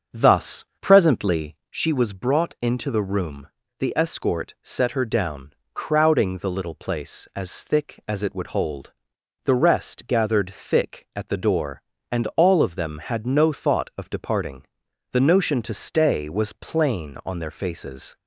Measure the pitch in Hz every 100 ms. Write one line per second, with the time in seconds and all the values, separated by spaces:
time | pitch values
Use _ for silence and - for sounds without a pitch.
0 | _ 113 127 90 - - - _ - 196
1 | 165 120 101 85 76 - _ - 160 135
2 | 113 95 123 147 170 - 120 123 143 113
3 | 98 98 85 71 69 _ _ _ 135 -
4 | 165 - 107 85 - - - - 123 139
5 | 120 113 85 71 69 _ _ - - 151
6 | 160 143 95 92 98 90 87 78 - 82
7 | 73 - - 101 92 - - 151 - -
8 | - 101 98 92 85 104 82 71 69 _
9 | _ _ _ _ - 127 170 113 - -
10 | - 120 107 107 92 - - 156 - -
11 | _ - - 95 104 90 73 67 _ _
12 | _ 120 117 - 180 185 113 85 80 76
13 | - 117 113 143 156 143 151 101 - -
14 | - 95 - 107 80 67 _ _ _ _
15 | _ 127 139 190 - 131 110 107 - 160
16 | 156 82 76 90 107 - - 160 151 98
17 | 76 73 - 85 80 - 92 82 - 67
18 | - -